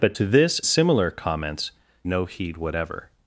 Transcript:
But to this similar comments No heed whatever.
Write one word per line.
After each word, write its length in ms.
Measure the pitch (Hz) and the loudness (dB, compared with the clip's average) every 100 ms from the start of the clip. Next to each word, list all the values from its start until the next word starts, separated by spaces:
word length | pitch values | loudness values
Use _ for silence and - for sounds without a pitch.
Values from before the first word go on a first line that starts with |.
But 140 | 104 | 2
to 140 | - 101 | 2 4
this 340 | 127 165 - | 4 4 0
similar 460 | - - 175 131 87 | 0 2 4 4 2
comments 600 | - 87 80 76 76 - _ _ _ 90 | -2 -4 -4 -6 -8 -12 _ _ _ -4
No 200 | 92 107 | -2 -4
heed 300 | - 87 80 | -6 -8 -6
whatever. 520 | 82 82 82 - - _ | -4 -4 -6 -8 -14 _